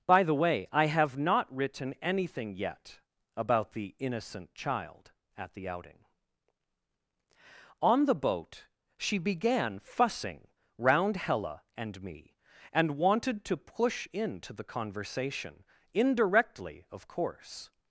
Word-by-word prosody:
By 185 +1 +9
the 155 -4 +2
way, 165 +2 +2
I 155 +1 +5
have 155 -3 +3
not 145 -2 +2
written 135 0 -4
anything 170 - -2
yet 95 +1 -8 0.4
about 115 -1 +2
the 105 -4 -8
"innocent 120 -6 -7
child" - - -6 0.3
at - - -10
the 95 -1 -10
outing. 90 -1 -10 1.8
On 250 +6 +6
the 270 - +4
boat - - -3 0.3
she 210 - 0
began 200 - 0
fussing 105 - -1 0.3
round 150 - +4
Hella 175 - -2
and 105 -4 -8
me 80 -6 -14 0.4
and 160 -2 +2
wanted 210 - +2
to 185 - -1
push 230 - -2
into 210 +1 -5
the - - -10
conversation, 115 +5 -6 0.3
indirectly 230 -1 +3
of - - -15
course! - - -6
155 Hz, 120 wpm, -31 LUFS, -, 1.8 s, By